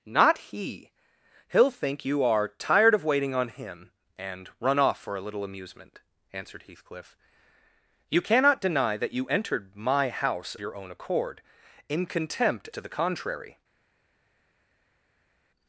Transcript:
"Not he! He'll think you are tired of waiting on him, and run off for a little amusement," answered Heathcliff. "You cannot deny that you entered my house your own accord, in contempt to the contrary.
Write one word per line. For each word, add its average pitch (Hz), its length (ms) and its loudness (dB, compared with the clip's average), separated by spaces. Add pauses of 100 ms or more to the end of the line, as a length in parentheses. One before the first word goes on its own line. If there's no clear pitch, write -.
"Not 185 440 2
he! 190 420 -8 (600)
He'll 247 180 6
think 143 340 -4
you 139 200 0
are 107 240 4
tired 214 480 4
of 160 100 -6
waiting 139 300 2
on 127 140 0
him, 90 420 -12 (260)
and 92 320 -10 (100)
run 135 200 2
off 131 200 2
for 101 160 -8
a 98 60 -6
little 101 220 -6
amusement," 95 580 -12 (320)
answered 95 300 -12
Heathcliff. - 520 -16 (920)
"You 165 100 2
cannot 262 420 4
deny 135 360 0
that 113 160 -2
you 127 140 -2
entered 123 480 -2
my 131 340 0
house 110 520 -4
your 104 160 -6
own 92 160 -10
accord, 98 500 -4 (460)
in 165 180 -2
contempt 160 640 -2
to - 100 -8
the 95 100 -14
contrary. 156 680 -4 (2000)